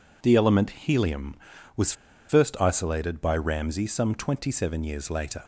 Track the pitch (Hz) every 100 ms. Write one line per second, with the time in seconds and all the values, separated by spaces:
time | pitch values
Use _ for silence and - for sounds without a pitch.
0 | _ _ 123 117 107 101 104 - - 139
1 | 95 71 69 73 - - - - 98 -
2 | _ _ - 151 139 - 92 - 85 80
3 | 80 80 82 80 80 78 78 80 107 -
4 | 113 110 - 139 139 - 85 80 78 73
5 | - 78 73 -